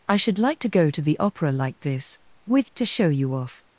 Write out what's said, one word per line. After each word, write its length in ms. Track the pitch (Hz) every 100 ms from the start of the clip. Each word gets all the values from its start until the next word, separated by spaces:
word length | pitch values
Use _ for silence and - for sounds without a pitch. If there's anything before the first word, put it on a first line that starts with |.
| -
I 100 | 202
should 220 | - 196
like 220 | 247 320
to 100 | 202
go 220 | 190 160
to 100 | 147
the 160 | 147 151
opera 320 | 202 - 156
like 300 | 135 131 -
this, 380 | 143 131 - - - - -
with 240 | 269 -
to 100 | -
show 240 | 240 - 175
you 260 | 139 135
off." 300 | 131 127 - _